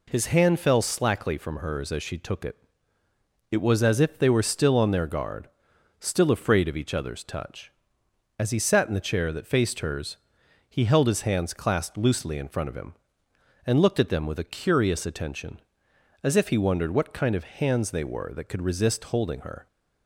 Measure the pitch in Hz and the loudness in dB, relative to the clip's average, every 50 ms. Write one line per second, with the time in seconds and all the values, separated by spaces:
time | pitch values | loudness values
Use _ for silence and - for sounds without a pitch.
0 | _ - - 120 - - 143 170 175 175 175 - - 147 131 117 107 - - - | _ -4 -4 -4 -2 2 4 6 6 6 4 4 4 4 4 4 2 0 -4 0
1 | 127 117 101 - - - 80 - - - 78 71 90 82 76 71 69 - 80 76 | 0 0 0 0 -2 -4 -4 -4 -6 -8 -8 -6 -4 -4 -4 -4 -4 -4 -6 -6
2 | - - 90 82 - - 98 - - - - _ _ _ _ _ _ _ _ _ | -4 -6 -8 -10 -4 -6 -6 -4 -4 -10 -10 _ _ _ _ _ _ _ _ _
3 | _ _ _ _ _ _ _ _ _ _ 110 107 90 117 117 104 117 113 107 120 | _ _ _ _ _ _ _ _ _ _ -2 0 4 4 4 6 6 4 4 4
4 | 151 156 - - 143 131 120 113 104 - - - 147 139 131 120 110 104 98 90 | 2 0 2 2 4 4 4 4 2 0 0 2 2 4 4 4 4 4 2 0
5 | 82 73 - 76 64 50 50 52 - _ _ _ _ _ _ _ _ _ _ _ | 0 -2 -4 -6 -6 -6 -8 -12 -14 _ _ _ _ _ _ _ _ _ _ _
6 | - - - - 180 151 117 - - - 113 98 87 80 71 78 73 - - 82 | -8 -2 2 2 4 4 4 2 4 4 4 4 4 2 -2 -6 -8 -4 -6 -6
7 | 67 62 60 - - - - 82 - - - - - - _ _ _ _ _ _ | -4 -6 -10 -12 -12 -10 -10 -10 -10 -10 -16 -20 -20 -20 _ _ _ _ _ _
8 | _ _ _ _ _ _ _ - 110 104 117 110 - - 208 202 170 - 104 98 | _ _ _ _ _ _ _ -6 -4 -2 -2 -2 0 2 2 2 2 2 -2 -4
9 | - - - 92 85 80 78 78 - - - 131 120 - - - - 80 71 69 | -2 -2 -2 -2 -2 -2 -4 -8 -6 -2 0 0 0 0 -2 -6 -6 -4 -4 -6
10 | 76 - - _ _ _ _ _ _ _ _ _ _ _ _ 139 120 104 151 160 | -8 -10 -14 _ _ _ _ _ _ _ _ _ _ _ _ 0 2 4 4 4
11 | 143 117 104 - - 110 98 90 85 - - - - 110 98 85 85 - _ 107 | 4 4 2 0 0 0 0 0 -2 -4 -8 -4 -2 0 0 0 -2 -6 _ 0
12 | 107 127 120 - - 80 78 71 69 69 - - 78 67 60 - 50 - - _ | 2 2 2 2 -2 -6 -6 -6 -8 -6 -6 -6 -6 -6 -8 -10 -12 -12 -16 _
13 | _ _ _ _ _ _ _ _ _ _ _ _ _ 120 123 143 185 190 - - | _ _ _ _ _ _ _ _ _ _ _ _ _ 0 2 4 4 4 4 2
14 | 120 82 92 80 76 78 78 82 82 _ - - - 190 175 139 110 95 87 - | 0 0 0 -2 -2 -4 -4 -6 -8 _ -10 -4 0 2 4 4 4 2 2 0
15 | - 85 78 - 82 73 67 - - - - - _ _ _ _ _ _ _ _ | -4 -8 -6 -6 -8 -8 -8 -10 -12 -12 -14 -16 _ _ _ _ _ _ _ _
16 | _ _ _ _ - 139 143 208 190 - 135 110 95 98 92 87 85 80 90 135 | _ _ _ _ -4 0 0 0 0 2 0 2 2 2 2 0 0 0 0 -2
17 | 156 - - - 147 123 104 90 - - - - 147 139 127 120 110 - - 82 | -2 -2 -6 -4 -2 -2 -2 -2 -6 -10 -6 -2 0 0 0 0 -2 -2 -4 -4
18 | 73 64 60 57 50 50 69 80 80 _ - 92 87 92 87 87 107 113 110 - | -4 -4 -6 -8 -8 -8 -10 -12 -10 _ -8 -4 -2 -4 0 2 0 0 0 -2
19 | - - - 120 113 82 69 62 - - - - - _ _ _ _ _ _ _ | -6 -4 -4 -2 -2 -4 -6 -8 -8 -14 -14 -14 -16 _ _ _ _ _ _ _
20 | _ | _